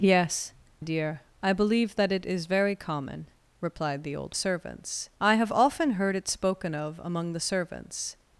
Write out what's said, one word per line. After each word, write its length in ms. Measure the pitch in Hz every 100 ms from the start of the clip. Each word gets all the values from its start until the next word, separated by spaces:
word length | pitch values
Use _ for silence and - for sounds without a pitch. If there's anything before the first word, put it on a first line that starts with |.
Yes, 480 | 196 185 170 - - - - _
dear, 440 | 156 160 156 151 _ _
I 80 | 190
believe 460 | 196 208 233 226 -
that 160 | 196
it 120 | 190
is 200 | 185 185
very 320 | 165 190 202 196
common," 500 | - 147 139 151 156 _ _ _
replied 460 | 170 - 156 139
the 100 | 147
old 220 | 143 139
servants." 760 | - 196 180 - - - - - _
I 160 | 202 220
have 160 | 220
often 400 | - 269 - 320
heard 240 | 190 196 190
it 140 | -
spoken 440 | - 190 190 175
of 240 | 151 151 165
among 300 | 170 175 170
the 80 | 165
servants." 720 | - 190 165 60 - - - - _